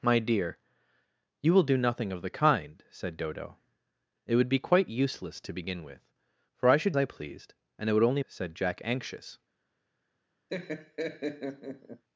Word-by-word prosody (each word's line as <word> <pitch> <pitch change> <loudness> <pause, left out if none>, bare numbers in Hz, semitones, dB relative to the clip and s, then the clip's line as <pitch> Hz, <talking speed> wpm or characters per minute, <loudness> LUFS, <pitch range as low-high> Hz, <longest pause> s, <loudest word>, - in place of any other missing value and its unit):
"My 120 -1 +5
dear, 110 -7 0 0.9
you 165 +3 +6
will 190 - +9
do 135 -5 +3
nothing 120 -4 0
of 90 -2 -7
the 95 - -5
kind," 115 - +2
said 85 -3 -8
Dodo. 80 -1 -7 0.7
"It 115 - +1
would 125 +1 +4
be 135 - +4
quite 180 +7 +4
useless 130 +4 -2
to - - -9
begin 90 -1 -6
with, 70 -3 -16 0.5
for 125 - +4
I 130 - +9
should 195 +5 0
I 140 0 +4
pleased, 75 - -13 0.2
and 110 - -4
it 110 - +3
would 110 +1 +6
only 135 +4 +3
said 90 -4 -8
Jack 90 0 -2
anxious." 120 +2 -5
115 Hz, 155 wpm, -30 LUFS, 90-135 Hz, 0.9 s, will